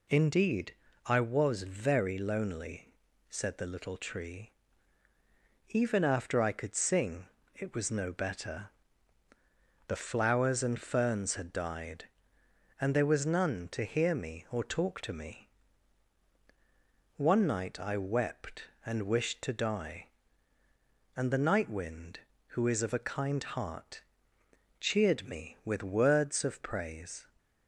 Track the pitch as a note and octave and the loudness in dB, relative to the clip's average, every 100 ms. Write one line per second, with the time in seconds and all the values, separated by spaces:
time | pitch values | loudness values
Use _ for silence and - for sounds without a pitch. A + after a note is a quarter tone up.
0 | _ D3 D#3 E3+ G3 G#2 E2+ - _ _ | _ 4 6 4 4 0 -4 -14 _ _
1 | - B2 A#2 C3 D3 G#2+ F#2 F#2+ B2 C#3 | 2 2 4 2 2 0 -6 -2 2 4
2 | F#2+ F#2+ G2 G#2+ G#2+ E2 E2 E2+ - _ | 2 0 0 0 0 -4 -8 -12 -16 _
3 | _ _ _ - G2+ - F2+ F2+ - F#2 | _ _ _ -6 -6 -4 -8 -6 -8 -8
4 | - G2 E2+ F2+ A2 _ _ _ _ _ | -8 -8 -8 -12 -16 _ _ _ _ _
5 | _ _ _ _ _ _ _ A3 A#3+ G3+ | _ _ _ _ _ _ _ 0 2 4
6 | D#3 C3 - B2 A2 - A2 - - F3+ | 4 2 2 2 2 0 -6 -4 2 2
7 | G#2+ E2 F2+ _ _ - F#3+ A#2 G#2 A2 | 0 -6 -14 _ _ -12 -8 -4 -2 -2
8 | F2+ F2+ F#2+ F#2+ F#2 D#2+ G2+ _ _ _ | -2 -2 -4 -4 -8 -10 -12 _ _ _
9 | _ _ _ _ _ _ _ _ - F#2+ | _ _ _ _ _ _ _ _ -6 -6
10 | - A#2 A2 B2 C3 B2+ B2+ A#2 - B2+ | -2 2 4 4 4 2 0 -2 0 2
11 | A#2+ G#2+ F#2 - F2 F2+ E2+ E2 E2 E2 | 2 2 -2 -4 -4 -4 -2 -4 -8 -10
12 | - _ _ _ _ _ _ - C#3 C#3+ | -16 _ _ _ _ _ _ -2 0 2
13 | C#3+ D3+ C#3+ E3+ F3+ G2 E2+ - G#2+ D#3 | 4 4 4 2 2 0 -4 -4 -2 2
14 | E3+ D3+ D#2+ E2 - A#2+ - - F#3 - | 2 0 -4 -10 -6 -4 -2 -2 -2 -4
15 | - E2 D#2 - - _ _ _ _ _ | -8 -8 -10 -14 -20 _ _ _ _ _
16 | _ _ _ _ _ _ _ _ _ _ | _ _ _ _ _ _ _ _ _ _
17 | _ - C#3+ G#3+ F3+ G2 F#2 - G2+ G#2 | _ 0 4 6 4 2 -2 -6 -2 -2
18 | F#2+ A#2 G2 - - - - _ - A2+ | 0 0 0 -4 -14 -14 -18 _ -6 -4
19 | G2 A#2 - - - A2+ A2+ G#2 D#2 E2+ | 2 0 0 -6 -6 -2 -2 -2 -6 -12
20 | - _ _ _ _ _ _ _ _ _ | -16 _ _ _ _ _ _ _ _ _
21 | _ - B2+ C3 D3 G#3 - G#2 E2 D#2+ | _ -2 0 2 4 4 2 -2 -4 -8
22 | E2+ - - _ _ - A#2+ A2+ A2 A#2+ | -14 -16 -20 _ _ 0 2 2 0 -2
23 | - - C#3 C#3+ - - F#2 E2 - - | -4 -4 -2 -2 -2 -4 -4 -6 -12 -18
24 | _ _ _ _ _ _ _ _ - G3+ | _ _ _ _ _ _ _ _ 0 4
25 | G#3 D3+ G2+ D#2+ D#2+ - G#2+ G#2 F#2+ G2+ | 4 2 -2 -10 -10 -10 -2 -2 0 4
26 | C3 D3+ D3 - C#3 - - G2+ E2 D#2+ | 6 6 2 0 -2 -4 -6 -4 -4 -10
27 | F2 - - _ _ _ | -12 -14 -16 _ _ _